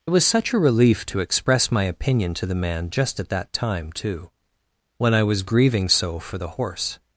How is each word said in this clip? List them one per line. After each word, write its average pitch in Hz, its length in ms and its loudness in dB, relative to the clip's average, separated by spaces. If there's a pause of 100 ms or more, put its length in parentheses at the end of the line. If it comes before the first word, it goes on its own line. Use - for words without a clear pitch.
It 165 40 -2
was 175 160 4
such - 280 0
a 247 40 0
relief 123 500 4
to 101 120 -4
express - 520 0
my 107 120 2
opinion 95 520 0
to - 100 -6
the 92 100 -2
man 85 340 -2
just 131 300 -2
at 92 100 -8
that 92 220 -6
time, 87 400 -4
too, 87 380 -8 (680)
when 117 160 2
I 110 100 4
was 107 200 0
grieving 110 460 2
so 85 300 0
for - 180 -10
the 87 140 -8
horse. - 500 -8 (160)